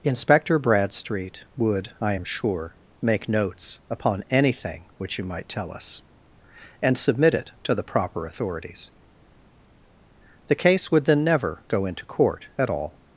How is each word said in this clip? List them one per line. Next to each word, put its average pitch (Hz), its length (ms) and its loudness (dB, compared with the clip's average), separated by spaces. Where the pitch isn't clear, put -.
Inspector 147 540 4
Bradstreet 101 840 0
would, 107 360 0
I 104 140 0
am 90 100 -4
sure, 87 540 -6
make 113 260 0
notes 107 640 -2
upon 107 400 -2
anything 117 680 0
which - 220 -8
you 92 80 -8
might 90 240 -8
tell 95 240 -6
us - 300 -6
and 131 160 2
submit 143 360 4
it - 180 -4
to 123 120 0
the 101 80 -6
proper 90 420 -2
authorities. 82 680 -8
The 147 80 2
case - 380 2
would 151 120 4
then 151 200 4
never 143 420 0
go 98 200 0
into 90 180 -8
court - 520 0
at 123 140 0
all." 76 320 -6